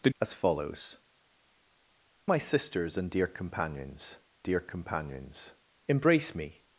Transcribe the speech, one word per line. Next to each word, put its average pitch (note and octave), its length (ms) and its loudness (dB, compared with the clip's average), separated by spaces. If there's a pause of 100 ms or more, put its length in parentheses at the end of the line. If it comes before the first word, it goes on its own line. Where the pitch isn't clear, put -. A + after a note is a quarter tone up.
The C3 60 8 (100)
As - 140 0
follows: - 640 0 (1300)
My F#3 120 4
sisters F2+ 600 0
and F2+ 140 -2
dear F#2 160 4
companions D2+ 920 -6 (240)
dear F2+ 160 2
companions, D2 960 -8 (340)
embrace D3+ 480 4
me. D#2 260 -8 (160)